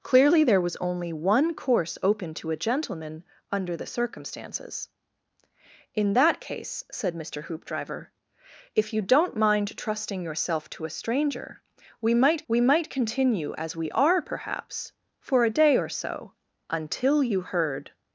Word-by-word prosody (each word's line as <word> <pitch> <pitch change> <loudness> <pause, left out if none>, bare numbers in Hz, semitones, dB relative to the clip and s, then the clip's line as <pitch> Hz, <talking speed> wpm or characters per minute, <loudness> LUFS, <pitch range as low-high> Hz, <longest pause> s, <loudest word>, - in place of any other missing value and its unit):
Clearly 290 +5 +7
there 205 -10 +5
was 175 -1 -2
only 180 -1 -3
one 210 - +3
course 235 - 0
open 190 -4 0
to 160 -1 -5
a 160 - -1
gentleman 160 - -3 0.3
under 185 -4 -2
the - - -7
circumstances. 240 - -5 1.0
"In 205 -2 +1
that 300 - +5
case," - - -6
said 185 -4 -2
Mister 155 -2 -7
Hoopdriver, 165 0 -6 0.7
"if 215 +1 +1
you 215 - +1
don't 285 - +4
mind 210 -1 +2
trusting 215 -3 -4
yourself 155 -1 -2
to 160 - -7
a 160 - -6
stranger, 280 +5 -2 0.4
we 230 +1 +3
might 285 +6 +4
we 230 +1 +3
might 295 +6 +4
continue 240 - 0
as 160 +1 -5
we 165 -1 -3
are 320 - +4
perhaps. - - -6 0.3
For 255 -4 +2
a 230 - +4
day 300 +5 +6
or - - 0
so. - - -6 0.4
Until 255 - +1
you 200 -7 0
heard." 165 -6 -2
215 Hz, 150 wpm, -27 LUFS, 170-260 Hz, 1.0 s, Clearly